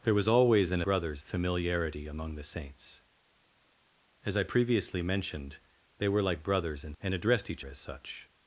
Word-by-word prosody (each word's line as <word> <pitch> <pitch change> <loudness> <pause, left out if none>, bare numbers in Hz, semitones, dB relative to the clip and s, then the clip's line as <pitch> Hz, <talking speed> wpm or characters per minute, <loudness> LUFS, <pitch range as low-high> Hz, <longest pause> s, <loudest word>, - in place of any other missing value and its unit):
There 110 -2 +4
was 105 0 +3
always 110 -5 +6
an 90 -1 +1
brothers 85 -6 0
familiarity 85 -4 -1
among 80 +1 -7
the 75 - -9
Saints; 75 -1 -6 1.2
as - - -1
I - - +4
previously 115 -7 +1
mentioned, 85 -7 -3 0.4
they 100 - +2
were 100 0 +3
like 85 -5 0
brothers 85 -5 -1
and 75 -1 -10
and 95 -1 -1
addressed 110 +4 +2
each - - -6
as 70 0 -6
such. - - -7
90 Hz, 165 wpm, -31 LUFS, 75-100 Hz, 1.2 s, always